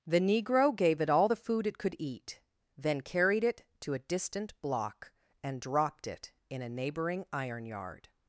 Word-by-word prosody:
The 170 +2 +5
negro 230 +9 +4
gave 165 -6 +4
it 155 -1 +2
all 195 +8 +7
the 235 - +3
food 225 0 -1
it 210 - -3
could 195 -3 -2
eat, 135 -8 -8 0.4
then 150 0 0
carried 185 - +3
it 235 -1 +1 0.2
to 145 - -4
a - - -2
distant 185 +8 -4
block 115 -8 -4 0.3
and 135 -2 -6
dropped 150 +4 0
it - - -11 0.2
in 130 -1 -7
a 120 - -7
neighboring 165 +9 -3
iron 125 -5 -4
yard. 100 -5 -10
155 Hz, 180 wpm, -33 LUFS, 130-200 Hz, 0.4 s, all